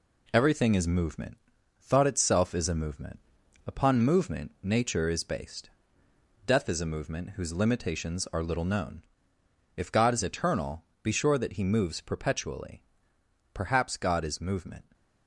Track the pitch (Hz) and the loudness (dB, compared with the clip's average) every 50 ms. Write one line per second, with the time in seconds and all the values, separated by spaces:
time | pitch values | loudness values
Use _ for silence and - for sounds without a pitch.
0 | _ _ _ _ _ - - 117 127 156 147 - 123 113 107 92 85 85 87 90 | _ _ _ _ _ 2 2 4 4 4 4 4 4 4 4 4 4 2 2 2
1 | 85 78 - - - - - _ _ _ _ _ _ _ _ _ _ - 127 135 | 0 -2 -4 -8 -12 -12 -12 _ _ _ _ _ _ _ _ _ _ 2 4 4
2 | 139 143 131 - - - 104 90 92 - - 87 82 90 85 80 78 76 71 - | 4 4 2 0 2 4 4 4 4 2 0 -2 0 0 -2 -2 -2 -4 -6 -8
3 | - - - - _ _ _ _ _ _ _ _ _ - - - - 135 131 120 | -12 -12 -12 -16 _ _ _ _ _ _ _ _ _ -12 -4 0 2 2 4 4
4 | 113 135 165 190 170 - 80 73 73 - _ _ - 95 110 120 123 - - 87 | 4 4 4 2 0 0 -6 -6 -6 -10 _ _ -2 0 0 0 0 0 0 0
5 | 80 82 85 82 - - 78 - - - - - - - _ _ _ _ _ _ | 0 0 -2 -2 -4 -4 -6 -6 -6 -12 -14 -16 -16 -18 _ _ _ _ _ _
6 | _ _ _ _ _ _ _ _ - - 127 139 - - 90 80 85 80 78 78 | _ _ _ _ _ _ _ _ 0 2 2 2 2 0 -2 -2 -2 -2 -2 -4
7 | 76 - 80 82 90 90 - - 90 78 82 87 107 113 123 120 - 92 80 - | -4 -6 -6 -8 -8 -8 -6 -6 -6 -4 0 0 2 2 2 0 -2 -4 -4 -4
8 | - 85 85 92 - - - 82 82 82 82 80 85 90 101 104 78 55 53 82 | -4 -6 -4 -6 -6 -4 -2 -4 -2 0 -2 -2 0 0 0 -2 -2 -6 -10 -16
9 | - _ _ _ _ _ _ _ _ _ _ _ _ _ _ - 90 - - 113 | -20 _ _ _ _ _ _ _ _ _ _ _ _ _ _ -8 -8 2 4 4
10 | 113 120 123 113 92 85 - - - 180 165 98 73 69 73 80 _ _ _ _ | 4 4 4 2 -2 -4 -4 -2 0 0 0 0 -2 -4 -6 -10 _ _ _ _
11 | _ 113 - - - 147 147 131 113 - - - 98 92 104 113 95 82 80 - | _ -2 -2 2 2 2 2 2 0 -4 -2 -2 0 2 2 2 2 0 -2 -8
12 | _ - - - - 139 - - - 78 67 64 - - 60 - _ _ _ _ | _ -8 -8 -2 -2 -2 -2 -2 -4 -8 -10 -10 -12 -14 -16 -20 _ _ _ _
13 | _ _ _ _ _ _ _ _ _ _ _ - 95 - 135 131 123 - - - | _ _ _ _ _ _ _ _ _ _ _ -6 -2 0 2 0 0 0 -6 -2
14 | - 92 85 85 80 78 - - 82 90 98 92 - - - - - _ _ _ | 0 0 0 0 0 -4 -6 -6 -4 -4 -4 -4 -6 -10 -16 -16 -18 _ _ _
15 | _ _ _ _ _ | _ _ _ _ _